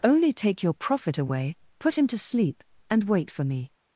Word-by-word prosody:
Only 300 Hz, +6 st, +6 dB
take 205 Hz, -4 st, -1 dB
your 170 Hz, -2 st, +2 dB
prophet 260 Hz, -, -2 dB
away, 135 Hz, +1 st, -2 dB, 0.2 s
put 315 Hz, 0 st, +1 dB
him 290 Hz, -2 st, +5 dB
to 235 Hz, -2 st, -1 dB
sleep, 205 Hz, -, +2 dB, 0.3 s
and 220 Hz, 0 st, +3 dB
wait 200 Hz, -7 st, 0 dB
for 145 Hz, -, -4 dB
me." 135 Hz, 0 st, -4 dB
200 Hz, 195 wpm, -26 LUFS, -, 0.3 s, Only